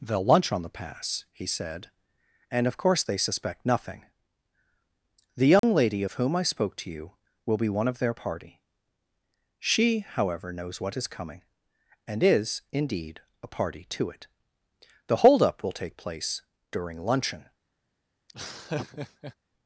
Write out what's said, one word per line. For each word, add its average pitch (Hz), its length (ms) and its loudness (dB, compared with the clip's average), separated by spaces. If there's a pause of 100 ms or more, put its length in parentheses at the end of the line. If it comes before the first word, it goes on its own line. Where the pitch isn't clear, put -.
"They'll 104 240 -2
lunch 160 260 6
on 90 120 -2
the 85 140 -12
pass," - 540 -10
he - 140 -12
said, 85 460 -8 (580)
"and, 123 180 0
of 123 100 -2
course, 185 260 2
they 98 140 -2
suspect - 480 -4
nothing. 120 400 0 (1300)
The 131 140 4
young 202 260 6
lady 101 300 2
of 98 100 -4
whom 131 220 -2
I 180 80 -2
spoke - 340 -2
to - 140 -10
you 78 260 -12 (300)
will 110 100 2
be 110 120 0
one 104 180 0
of 123 100 -2
their 120 160 0
party. - 520 -10 (960)
She, 226 420 2
however, 90 520 -2
knows 90 280 -8
what 98 160 -4
is 127 100 -6
coming, 85 360 -12 (680)
and 110 140 -2
is, 127 380 2 (120)
indeed, 101 480 -4 (220)
a - 40 -14
party 82 440 -6
to 98 200 -4
it. - 160 -20 (800)
The 117 100 2
holdup 226 460 8
will 98 100 -2
take 87 240 -10
place - 460 -8 (300)
during 85 280 -6
luncheon." 107 480 -2 (2250)